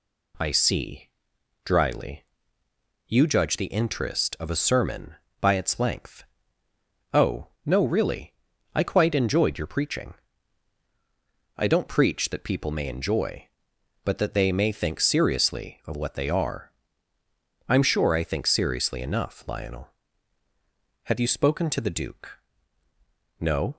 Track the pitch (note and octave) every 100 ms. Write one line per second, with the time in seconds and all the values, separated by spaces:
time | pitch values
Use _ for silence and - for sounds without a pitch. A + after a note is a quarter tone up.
0 | _ _ _ - D#2 C#2+ - F2+ A1 G1+
1 | - _ _ _ _ _ - F2 C#2+ A1+
2 | - C#2+ _ _ _ _ _ _ _ _
3 | _ A#2 D#3 A#2+ E2 - G2 G#2 A#2 -
4 | B1 - - - E2 E2 - B2+ F2 G#1+
5 | - - _ _ G2 G2 - - A#2+ -
6 | - - - _ _ _ _ _ _ _
7 | _ D3 A#2+ A#2+ - _ C#3+ F#3+ C3 F3
8 | D3+ B1 C#2+ _ _ _ _ - E3+ F#3
9 | E3 D3 A#2 D3 A#2 - - - D3 -
10 | - - _ _ _ _ _ _ _ _
11 | _ _ _ _ _ - G#2 - - -
12 | A#2 - - - - F2+ D#2 D2+ C#2+ B1+
13 | C#2+ G#2+ A1 G1+ - _ _ _ _ _
14 | - F#2 G#2 G#2 F#2+ F#2 G#2+ G#2 E2 D#2
15 | - D3 C#3 C2 - - F#2 - - D2
16 | D2 - C#2 F2+ C2+ G1+ - _ _ _
17 | _ _ _ _ _ _ - C3 C#3 G#3
18 | C3+ E2 E2+ D2+ - - E2+ B1 - B1+
19 | C2 G#2 - - - A1 G#1+ A#1 A1+ _
20 | _ _ _ _ _ _ _ _ _ _
21 | - A#2 A#2+ - C#3+ D#3 E3 - A2+ E2+
22 | B1 - - - _ _ _ _ _ _
23 | _ _ _ _ D#2+ C#2+ F#2+